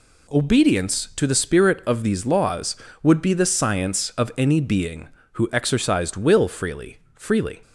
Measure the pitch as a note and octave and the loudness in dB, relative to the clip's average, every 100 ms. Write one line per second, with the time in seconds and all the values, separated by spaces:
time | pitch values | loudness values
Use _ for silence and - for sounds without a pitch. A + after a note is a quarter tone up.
0 | _ _ _ D3 D3 A#3+ D4+ G#2+ F#2 - | _ _ _ -2 4 4 4 2 -2 -6
1 | - - C#3 C3+ - E3+ F#3+ F3 - A#2 | -8 -4 -2 0 2 4 4 0 -2 0
2 | A2+ F#2+ A#2 F#3 B2 F2 - - - - | 0 -2 0 0 0 -4 -8 -10 -16 -2
3 | D3 E3 F#3 F3+ F#3 - A#2+ G2 F#2 G2 | 2 4 2 0 0 0 0 0 -2 -4
4 | - - A#2 - C3 D#3 B2+ G2+ E2+ D#2+ | -6 -4 -4 0 2 2 2 0 -2 -8
5 | D#2+ - _ - F2+ A#2+ - B2+ - F#2 | -18 -20 _ -4 -2 -2 -2 -2 0 -2
6 | F2 - B2 G#3 G#2+ - F2+ C#2 A#1+ - | -2 -2 2 2 2 -4 -8 -8 -14 -20
7 | _ _ - G#3+ G#2 - _ | _ _ -2 -2 -2 -10 _